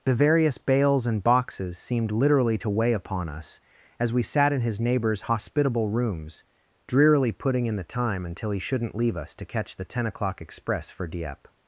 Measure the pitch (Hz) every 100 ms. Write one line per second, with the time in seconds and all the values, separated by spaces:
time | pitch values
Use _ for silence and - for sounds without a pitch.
0 | - 120 147 165 156 - - 135 143 139
1 | 117 110 120 127 123 - 92 87 - 120
2 | 110 107 143 147 120 110 110 101 117 107
3 | - 92 82 76 - - _ _ _ _
4 | 120 123 117 147 143 143 120 107 117 127
5 | 110 107 - 113 - - 139 117 107 113
6 | 123 85 78 - _ _ _ _ - 127
7 | 151 147 127 - 139 127 117 107 87 120
8 | 120 95 87 85 110 101 - 127 113 -
9 | 120 85 76 - - 117 107 - 92 127
10 | 113 - 98 - 82 - - 98 - -
11 | 87 85 78 69 - _